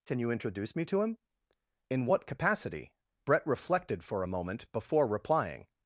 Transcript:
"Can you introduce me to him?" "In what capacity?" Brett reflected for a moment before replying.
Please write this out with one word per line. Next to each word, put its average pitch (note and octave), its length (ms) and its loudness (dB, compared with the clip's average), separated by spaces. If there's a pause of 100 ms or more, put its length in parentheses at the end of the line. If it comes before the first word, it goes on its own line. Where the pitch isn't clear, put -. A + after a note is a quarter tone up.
"Can C3 100 -2
you A#2 140 0
introduce G#2+ 440 -4
me E3 100 -2
to G3 180 0
him?" A3+ 160 -4 (680)
"In C3 160 2
what C3+ 200 4
capacity?" D3 720 -2 (300)
Brett D3 200 4
reflected G#2+ 560 0
for G2 220 -4
a F2+ 80 -2
moment F2+ 420 -6
before C#3 360 2
replying. G#2 600 -2 (180)